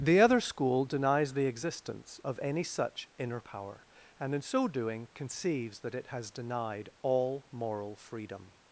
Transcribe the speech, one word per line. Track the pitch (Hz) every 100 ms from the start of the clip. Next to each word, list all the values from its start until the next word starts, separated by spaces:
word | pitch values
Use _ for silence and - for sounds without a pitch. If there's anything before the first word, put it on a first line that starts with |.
The | 143 180
other | 233 247
school | - - 131 127
denies | 135 143 139 143 143
the | 135
existence | 135 117 170 - - 107 - -
of | 139 117
any | 143 156
such | 170 - 123 - - -
inner | 123 117
power, | - 101 98 104 - - - -
and | 135 143
in |
so | - 262 254
doing | 135 110 113 117 -
conceives | 135 - 180 143 113 104
that | 120 127
it | -
has | 131 110
denied | - 120 123 113 104 - _
all | 135 131 127 139 -
moral | 123 117 107 104 104
freedom. | - 113 107 98 95 - _